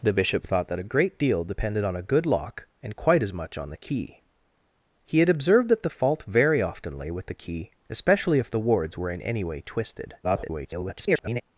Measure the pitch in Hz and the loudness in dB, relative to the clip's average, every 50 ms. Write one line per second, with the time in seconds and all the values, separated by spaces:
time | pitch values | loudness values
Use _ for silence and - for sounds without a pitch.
0 | - 110 98 95 95 - - 127 - - 95 90 87 - 87 90 92 107 - 135 | 2 2 2 2 2 2 0 -2 0 2 0 0 0 0 -4 -6 -6 0 2 2
1 | 175 190 _ _ 147 135 104 85 85 87 98 - - 107 104 107 101 98 90 90 | 2 0 _ _ 0 2 2 0 0 -4 -4 -2 -2 -2 0 0 -2 0 -2 -4
2 | 90 - 131 - 165 165 117 78 71 - - - - _ _ _ - 107 - - | -2 0 0 2 4 2 0 0 0 -6 -12 -14 -20 _ _ _ -12 -12 -10 0
3 | - - - - 113 98 90 87 80 - - - 73 73 76 - - - 147 120 | 2 4 4 4 2 0 -4 -8 -8 -8 -8 -10 -8 -10 -10 -14 -8 -6 -6 -6
4 | 76 - - _ _ _ _ _ _ _ _ _ _ _ _ _ _ _ _ _ | -6 -8 -12 _ _ _ _ _ _ _ _ _ _ _ _ _ _ _ _ _
5 | _ _ - 156 170 175 175 151 135 165 202 240 247 226 233 - - 165 - - | _ _ 2 4 4 4 2 2 4 6 6 6 6 4 2 2 2 -6 -2 0
6 | 127 135 156 - - 104 95 117 135 156 156 131 98 85 - - - 85 71 69 | 0 0 0 -2 -6 2 4 4 6 6 4 2 0 0 -4 -8 -10 -10 -8 -8
7 | 71 78 85 90 - - 87 - - - 85 82 95 - _ _ _ _ - - | -8 -6 -6 -8 -8 -8 -12 -10 -8 -8 -8 -8 -8 -10 _ _ _ _ -8 -2
8 | - - 196 196 - 185 156 135 - - - 113 110 117 117 98 80 80 - 85 | 2 2 2 2 2 2 2 2 2 0 -2 -2 2 4 2 2 2 -4 -4 -6
9 | 90 90 87 85 - - 117 110 92 85 78 71 - - - 117 110 - - - | -4 -4 -4 -4 -4 -4 -2 -2 -2 -4 -6 -8 -10 -6 -6 -6 -6 -6 -8 -10
10 | - - - _ - 92 95 - - - 80 76 67 - 82 90 92 92 90 - | -12 -12 -14 _ -2 0 0 0 -2 -6 -6 -6 -6 -8 -8 -8 -6 -8 -8 -6
11 | - - 160 - - 110 120 123 _ _ _ | 0 0 0 0 0 -4 -6 -6 _ _ _